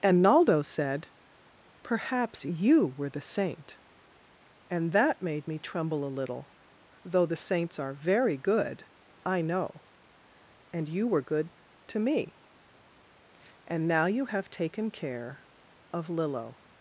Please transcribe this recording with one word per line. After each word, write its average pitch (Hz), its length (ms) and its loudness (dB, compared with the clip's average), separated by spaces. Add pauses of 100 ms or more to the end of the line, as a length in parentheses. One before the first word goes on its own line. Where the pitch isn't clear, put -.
And 180 180 8
Naldo 214 400 6
said, 147 480 -4 (720)
perhaps - 600 -4
you 185 440 4 (100)
were 143 120 -4
the 143 120 -8
saint, - 560 -6 (920)
and 170 220 -2
that 240 300 4
made 151 280 -4
me 156 120 -6
tremble 156 460 -4
a - 20 -4
little, 131 420 -6 (540)
though 180 220 2
the 160 120 -2
saints 170 420 -4
are 135 140 -6
very 175 440 2
good, 139 480 -2 (400)
I 185 160 0
know; 165 420 -4 (920)
and 160 140 -2
you 185 200 -2
were 175 140 2
good 156 300 -2 (380)
to - 120 -6
me, 247 420 -2 (1300)
and 165 200 -2
now 165 180 2
you 233 220 0
have 196 240 -4
taken 208 400 -4
care 123 540 -10 (480)
of 165 160 -6
Lillo. 139 480 -4 (240)